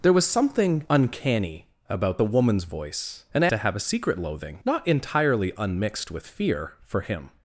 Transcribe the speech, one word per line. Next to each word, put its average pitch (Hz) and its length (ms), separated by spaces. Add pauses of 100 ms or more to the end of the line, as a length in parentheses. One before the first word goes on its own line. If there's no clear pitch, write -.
There 180 120
was 180 140
something 202 600
uncanny 120 760 (200)
about 95 340
a 113 40
woman's 107 400
voice, 78 680
and 151 100
I 175 60
to 117 80
have 107 200
a 104 40
secret - 380
loathing 76 480
not 294 200
entirely 139 720
unmixed 101 540
with 80 160
fear 98 560
for - 180
him. 80 300 (240)